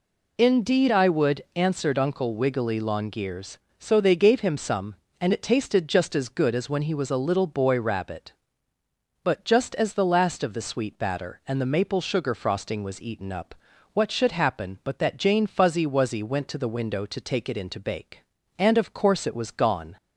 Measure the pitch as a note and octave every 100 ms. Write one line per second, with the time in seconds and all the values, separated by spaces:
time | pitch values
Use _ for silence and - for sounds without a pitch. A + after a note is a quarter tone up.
0 | _ _ _ - B3 B3+ G3+ C4 C4 G#3
1 | F#3+ D#3 C#3+ C#3+ - E3+ F#3 F#3 D#3 C3+
2 | C#3 - B2 G#2+ C3+ C3 A#2 A2 A2 G#2+
3 | G#2+ A2 F#2+ F2+ G2 - _ _ - G#3+
4 | G3 F3 G3+ B3 G3 D3 - G#2+ G2+ G#2
5 | _ _ F3+ - - C4 - G3 D#3 F#3
6 | E3+ D3+ B2 - C3+ A#2+ B2 C#3+ D3+ D3+
7 | C3+ C3 C#3 F3+ F#3 C#3+ C3 B2+ A2 G2
8 | F2 E2 - _ _ _ _ _ _ _
9 | _ _ F#3 D3 - A3+ - - G#3+ -
10 | F#3 F3 F3+ - C3 A2 - - G#2+ _
11 | G2+ F2+ F2+ - - C3+ B2+ D3+ G3 F#3+
12 | - F#3+ C3+ A2+ A2+ G2+ - G#2+ G2 F#2+
13 | A#2 G#2 F#2+ F#2 - - _ _ _ -
14 | A3 - B3 E3 D3 - F#2+ G2 - -
15 | D#3 - G3 G#3+ G#3+ - F#3 D#3+ D#3 C3+
16 | C3 A2 G#2+ C#3 C3+ C#3+ B2 A#2 A2+ G2+
17 | G#2 - - B2+ - G#2+ F#2 - G#2 F2
18 | - - _ _ _ - G3+ A3+ G3+ -
19 | G3+ F#3+ C3 A2+ A2+ - A#2+ F#2 D#2+ F2+
20 | _